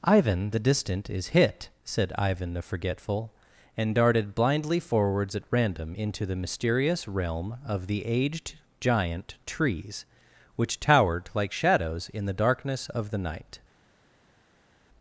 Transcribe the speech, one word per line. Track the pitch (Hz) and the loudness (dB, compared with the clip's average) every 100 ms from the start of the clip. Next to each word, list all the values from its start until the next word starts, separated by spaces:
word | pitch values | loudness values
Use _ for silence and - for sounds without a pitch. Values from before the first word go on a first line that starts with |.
"Ivan | - 208 127 90 104 | 6 6 6 2 0
the | 110 | 2
Distant | 117 143 - 92 - | 2 2 0 -4 -4
is | 95 - 170 | -6 2 4
hit," | 151 - - _ | 4 0 -20 _
said | - - 92 - | -6 -2 -2 0
Ivan | 98 90 87 | -2 0 -4
the | 87 | -4
Forgetful, | - 90 90 82 - 104 113 _ _ - _ - | -6 -4 -4 -4 -4 -4 -4 _ _ -20 _ -4
and | 110 | 0
darted | 107 117 117 101 | 4 4 4 0
blindly | 98 123 151 151 170 | 0 2 2 0 -4
forwards | - 113 101 98 98 | 0 2 2 0 -2
at | 104 - | -6 -2
random | 123 113 82 80 | 0 2 -2 -6
into | 82 107 - 98 | -4 -4 -4 -4
the | 92 | -2
mysterious | 92 - 117 123 143 170 - | -4 -2 0 2 0 -2 -4
realm | 98 87 82 95 120 143 | -2 -2 -2 -6 -8 -4
of | 101 90 | -4 -2
the | 104 113 | -4 0
aged | 120 139 160 - - _ _ | 0 0 -4 -10 -16 _ _
giant | 123 117 87 82 - - - | 0 2 0 -4 -8 -16 -14
trees | - 151 82 107 - - _ _ _ _ - | -2 -2 -2 -8 -14 -16 _ _ _ _ -4
which | 117 - | -4 -2
towered | - 147 95 85 - | 4 6 6 2 -2
like | 107 104 | -4 -2
shadows | - 165 175 82 85 - | 0 2 2 0 -4 -6
in | 110 | -4
the | 101 | -4
darkness | 95 110 127 139 135 - | 2 2 2 -2 -6 -4
of | 117 104 | -6 -4
the | 107 | -4
night. | 87 78 - - _ _ _ _ _ _ _ _ _ _ _ _ _ _ | -4 -6 -12 -20 _ _ _ _ _ _ _ _ _ _ _ _ _ _